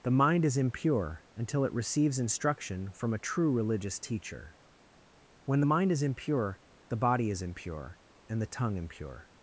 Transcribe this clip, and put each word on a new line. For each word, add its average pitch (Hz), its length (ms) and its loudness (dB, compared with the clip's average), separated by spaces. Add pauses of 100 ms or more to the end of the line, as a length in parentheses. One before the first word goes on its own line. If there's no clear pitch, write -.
The 123 80 0
mind 151 340 6
is 135 120 2
impure 120 760 0
until 127 280 -2
it - 100 0
receives 139 440 0
instruction 110 760 -2
from 113 220 -2
a 107 60 -2
true 165 320 0
religious 110 480 0
teacher: - 580 -8 (880)
When 139 160 2
the 143 100 4
mind 175 220 4
is 147 140 2
impure 127 560 0 (280)
the 120 80 -2
body 120 340 2
is 95 120 -2
impure, 87 560 -8 (300)
and 113 120 -2
the 107 60 0
tongue 110 300 -4
impure. 78 560 -10 (100)